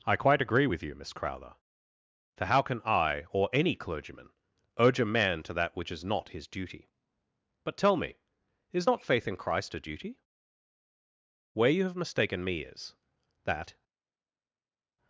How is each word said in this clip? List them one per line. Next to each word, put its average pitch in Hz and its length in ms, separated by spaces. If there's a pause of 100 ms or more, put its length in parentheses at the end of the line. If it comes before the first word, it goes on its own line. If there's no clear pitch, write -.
"I 104 100
quite 139 260
agree 131 260
with 90 160
you, 73 120
Miss 69 180
Crowther. 65 440 (800)
For 92 100
how 127 160
can 120 240
I, 78 460
or 98 200
any 127 240
clergyman, 71 540 (480)
urge 127 200
a 120 80
man 101 360
to 87 120
that 85 220
which 90 160
is 82 140
not 98 240
his 80 180
duty? 87 400 (760)
But 156 120
tell 196 200
me, 80 200 (560)
is 180 160
not 247 160
faith 123 240
in 98 100
Christ 87 380
a 82 60
duty? 80 400 (1300)
Where 117 180
you 190 120
have 180 120
mistaken 104 480
me 90 180
is, - 340 (480)
that 82 340 (1300)